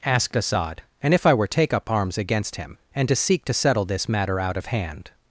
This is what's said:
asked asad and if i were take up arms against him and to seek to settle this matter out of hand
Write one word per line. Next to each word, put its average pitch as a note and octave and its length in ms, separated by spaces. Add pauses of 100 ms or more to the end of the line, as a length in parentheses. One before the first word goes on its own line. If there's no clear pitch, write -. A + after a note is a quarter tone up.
asked B2+ 320
asad F2 460 (200)
and D3 120
if F3+ 120
i D#3+ 80
were G#2+ 140
take - 260
up - 160
arms G2+ 280
against G#2+ 380
him - 220 (180)
and C3+ 120
to C3 80
seek - 300
to B2+ 80
settle A#2 320
this F#2+ 240
matter G2 300
out F#2 180
of F#2 100
hand E2+ 440 (180)